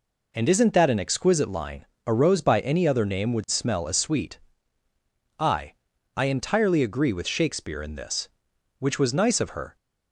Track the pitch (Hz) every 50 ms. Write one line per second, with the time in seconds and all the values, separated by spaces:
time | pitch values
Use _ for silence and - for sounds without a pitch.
0 | _ _ _ _ _ _ _ 117 113 123 185 196 240 214 - 180 165 147 117 101
1 | 92 - - - - 185 185 156 127 95 95 85 76 73 71 69 - _ _ _
2 | _ 120 113 113 139 175 196 170 - 147 117 107 - 131 147 180 180 147 135 123
3 | 107 98 98 92 101 120 120 113 101 - - - - 120 107 87 82 73 87 -
4 | - - 156 127 82 - - - - _ _ _ _ _ _ _ _ _ _ _
5 | _ _ _ _ _ _ _ - 156 156 101 73 71 69 _ _ _ _ _ _
6 | _ _ _ - 135 135 135 131 - - - 220 226 196 175 156 131 107 95 127
7 | 156 135 98 87 85 - - - 165 147 - - _ 85 76 71 76 76 78 71
8 | - - - - - _ _ _ _ _ _ _ _ _ _ _ 135 143 - -
9 | 143 120 120 160 208 247 214 - 104 - - - 65 - _ _ _ _ _ _
10 | _ _